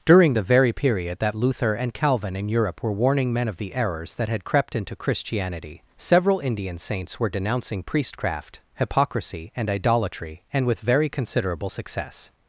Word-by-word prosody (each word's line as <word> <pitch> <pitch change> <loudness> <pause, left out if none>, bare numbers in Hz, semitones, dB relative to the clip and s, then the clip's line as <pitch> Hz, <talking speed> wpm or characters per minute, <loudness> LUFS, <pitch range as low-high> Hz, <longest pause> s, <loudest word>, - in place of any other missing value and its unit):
During 165 -3 +9
the 110 - +2
very 125 +4 +5
period 95 -10 -1
that 105 0 0
Luther 120 -1 +1
and 120 +1 -3
Calvin 105 -6 0
in 100 +2 -4
Europe 110 -5 0
were 110 - -1
warning 125 +4 +2
men 120 0 0
of 105 -6 -5
the 100 +2 -8
errors 90 -10 -3
that 115 -2 -2
had 110 -4 -3
crept - - +1
into - - -4
Christianity, 90 -8 -4
several 190 +2 +4
Indian 100 - -4
saints 95 0 -4
were 115 -3 +1
denouncing 105 +1 -2
priestcraft, 145 +4 -3
hypocrisy, 80 0 -1
and 115 -4 -3
idolatry, 100 -6 -1
and 135 -2 +1
with 120 -2 +1
very 130 +7 +3
considerable 95 - -2
success. - - -3
110 Hz, 170 wpm, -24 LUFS, 95-125 Hz, -, During